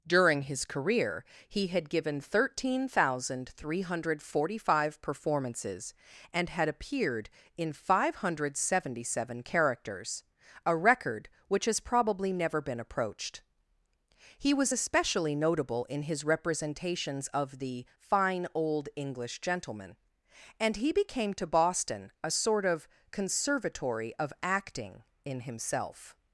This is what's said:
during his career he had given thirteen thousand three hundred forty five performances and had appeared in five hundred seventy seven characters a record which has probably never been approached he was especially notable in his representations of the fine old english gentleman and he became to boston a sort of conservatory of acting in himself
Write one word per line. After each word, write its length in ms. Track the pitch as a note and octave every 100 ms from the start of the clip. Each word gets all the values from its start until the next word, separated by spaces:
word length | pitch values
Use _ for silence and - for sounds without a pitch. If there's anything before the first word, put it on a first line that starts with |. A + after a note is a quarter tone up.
during 380 | D#3+ F3+ F3 D3
his 220 | C#3 C3+
career 580 | - C#3+ D3 A#3 A2+ E2+ - - -
he 200 | G#3 F#3+
had 220 | F#3 D3+
given 320 | E3 D#3 D3
thirteen 680 | - G3+ C4 - C4 C4 C4
thousand 640 | - D3 B2+ - B2+ B2+
three 320 | - D3+ E3+
hundred 400 | F3+ E3+ D#3+ D#3
forty 440 | - D#3 D#3+ A3
five 340 | - D#3 D3+ -
performances 920 | - C#3+ E3 D3 B2+ A#2 G#2 F#2+ - - - - -
and 160 | E3+ E3+
had 180 | D#3+ D#3
appeared 640 | D3 - C#4 F3+ A2+ G#2+ - -
in 160 | - D#3+
five 440 | C#3+ - F#3+ D4
hundred 420 | - F#3+ D#3 D3 C#3+
seventy 500 | - F#3 C#3+ A#2+ A#2
seven 360 | B2+ A#2 A#2+
characters 800 | A#2+ F3 D3+ A#2 - F#2+ A2+ - _ _ - -
a 100 | E3+
record 540 | E3 G3 B3 C#3 A2 - _ _
which 180 | G3
has 140 | - G#3+
probably 540 | - A#3+ A3 F#3+ G3
never 280 | F#3 E3 D#3
been 180 | C#3+ A#2
approached 640 | A2+ - A2 - - - _ _ _ _ _ _ _ _ - -
he 160 | C#4
was 180 | C#4+ C4+
especially 640 | B3 - D#4+ E4+ G3+ D#3
notable 480 | D3 D#3 E3 B2+ A#2
in 180 | - C#3+
his 220 | D3 D3
representations 1000 | D3 D#3+ E3+ D#3 D3+ D3 F3+ F3 - C#3 -
of 300 | C#3 C3+ C3+
the 260 | C3+ B2 B2 _
fine 500 | - G3+ F#3+ F#3 F3
old 380 | D#3+ D#3+ D3+ C#3+ -
english 440 | C#3 B2+ A#2+ -
gentleman 560 | - F3+ - G#2+ F#2+ G2 _ _ _ - - _
and 160 | A3 G#3
he 160 | C#4
became 400 | F#4 G4+ C4 G#3
to 120 | F#3+ E3+
boston 680 | E3+ E3+ F3+ - G#2 G2 _
a 80 | D#3+
sort 360 | - A3+ G#3+ F#3+
of 200 | E3 - _ _
conservatory 1040 | - F#3+ - - C#4+ F3+ - C3+ A2+ A2+ -
of 180 | D3 -
acting 640 | F3+ F#3+ - - G#2 G#2 _ _
in 160 | C#3+ C3
himself 800 | B2 A2+ - C3 G2 - - - _